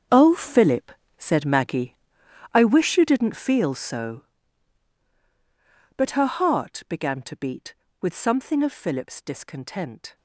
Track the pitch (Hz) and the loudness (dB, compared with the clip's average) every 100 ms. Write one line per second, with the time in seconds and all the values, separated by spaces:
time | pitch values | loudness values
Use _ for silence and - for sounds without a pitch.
0 | _ 254 311 349 - - 190 120 - - | _ 6 6 4 2 4 4 2 -4 -20
1 | _ _ - 156 147 139 123 131 123 _ | _ _ -2 -2 2 0 0 -4 -6 _
2 | _ _ _ _ - - 233 285 - - | _ _ _ _ -2 2 4 4 2 0
3 | 330 269 226 - - 262 151 131 - 123 | 2 2 0 -4 -2 0 0 -4 -8 -8
4 | 113 117 _ _ _ _ _ _ _ _ | -8 -10 _ _ _ _ _ _ _ _
5 | _ _ _ _ _ _ _ _ _ - | _ _ _ _ _ _ _ _ _ -4
6 | 262 285 269 - 359 185 117 - - 165 | -2 0 -2 0 0 0 -4 -14 -12 -6
7 | 147 135 - - 135 127 - _ _ _ | -4 -6 -10 -8 -8 -8 -16 _ _ _
8 | 185 - 254 262 - 294 285 - 170 131 | -8 -4 -2 -2 -2 -2 -2 -4 -6 -6
9 | - - - 139 - 139 127 202 151 113 | -8 -14 -12 -14 -12 -14 -12 -10 -10 -12
10 | - _ | -20 _